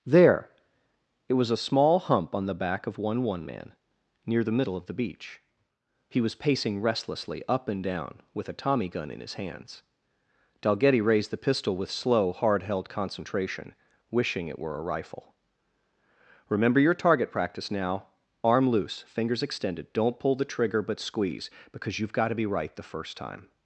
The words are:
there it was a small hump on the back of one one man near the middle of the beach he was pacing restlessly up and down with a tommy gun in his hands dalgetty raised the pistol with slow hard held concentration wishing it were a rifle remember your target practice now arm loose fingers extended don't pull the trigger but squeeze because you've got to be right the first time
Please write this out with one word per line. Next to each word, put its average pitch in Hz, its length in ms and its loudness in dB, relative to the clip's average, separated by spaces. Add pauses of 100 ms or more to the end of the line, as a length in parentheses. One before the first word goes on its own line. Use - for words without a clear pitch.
there 147 440 8 (800)
it 127 40 2
was 123 180 2
a 113 160 -2
small 147 320 4
hump 98 340 0
on 98 140 -2
the 95 80 -2
back 92 320 -4
of 110 100 -8
one 107 240 -2
one 92 240 -2
man 50 300 -14 (500)
near 117 180 2
the 110 80 0
middle 113 240 0
of 87 120 -8
the 92 80 -8
beach - 440 -8 (720)
he 131 100 0
was 113 140 0
pacing 120 480 0
restlessly 110 680 -4
up 131 220 -2
and 98 140 -4
down 90 400 -6 (100)
with 101 160 -8
a 90 40 -10
tommy 127 360 -2
gun 78 220 -8
in 55 80 -12
his - 160 -12
hands - 480 -12 (760)
dalgetty 110 420 4
raised 107 280 4
the - 80 -6
pistol 117 400 0
with 90 140 -4
slow 110 400 2
hard 101 320 0
held 95 260 -4
concentration - 840 -6 (340)
wishing 110 380 -2
it 69 100 -8
were 76 180 -6
a 76 80 -6
rifle - 520 -8 (1120)
remember 117 300 4
your 160 160 4
target 156 360 2
practice 92 380 -4
now 95 380 -2 (360)
arm 127 240 6
loose 113 360 0
fingers 117 400 -4
extended 87 500 -6
don't 117 260 0
pull 135 160 2
the 135 100 -2
trigger 110 360 0
but 104 180 -4
squeeze 92 520 -4 (200)
because - 280 -6
you've 107 140 -4
got 113 160 0
to 113 60 -4
be 110 120 -2
right 85 280 -4
the - 160 -14
first - 260 -10
time 52 340 -14 (140)